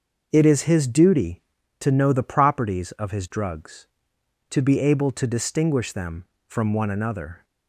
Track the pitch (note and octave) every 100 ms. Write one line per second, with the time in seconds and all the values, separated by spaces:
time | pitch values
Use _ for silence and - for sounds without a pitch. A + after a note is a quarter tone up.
0 | _ _ _ D3+ D#3 C#3+ - E3 C3+ C3
1 | F3+ E3 F2 F#2 _ _ _ _ C#3+ C3+
2 | C#3 C3 - - C#3 C#3 A2 F2+ F2 -
3 | G#2 G#2+ F2+ - G2 D#2+ - - _ _
4 | _ _ _ _ _ D3+ C3 C#3 C#3+ C#3+
5 | C#3+ - B2 A#2 - D#3 D#3+ C#3 G#2+ G#2
6 | F2 E2 - _ _ - G#2+ G#2+ G#2 G2
7 | A2 G2 D2+ F2 _ _